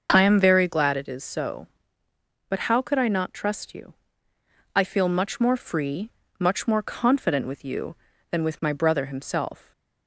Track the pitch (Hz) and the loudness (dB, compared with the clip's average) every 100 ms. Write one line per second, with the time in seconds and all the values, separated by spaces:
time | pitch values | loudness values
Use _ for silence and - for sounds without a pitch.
0 | - 190 196 202 185 185 180 156 143 139 | 4 4 6 6 6 4 2 2 0 0
1 | 139 131 - - 131 57 76 _ _ _ | -6 -10 -8 -6 -4 -6 -14 _ _ _
2 | _ _ _ _ _ 196 - 233 254 269 | _ _ _ _ _ -6 0 0 2 0
3 | 240 196 185 - 208 208 - - - _ | 2 0 -2 -4 -6 -6 -12 -16 -18 _
4 | _ _ _ _ _ _ _ 196 190 196 | _ _ _ _ _ _ _ 0 0 2
5 | 185 175 208 - 240 254 - 160 143 147 | 2 0 -2 0 0 0 -2 -4 -4 -6
6 | 220 _ _ _ 180 - - 214 - - | -8 _ _ _ -2 0 -2 -2 -2 0
7 | 233 277 - 143 117 143 135 123 69 - | 2 2 0 -2 -4 -8 -8 -6 -6 -10
8 | _ _ _ 170 160 - 156 147 160 156 | _ _ _ -2 -2 -2 -4 2 2 2
9 | 139 135 - 165 135 - _ _ _ _ | -2 -8 -4 -4 -4 -8 _ _ _ _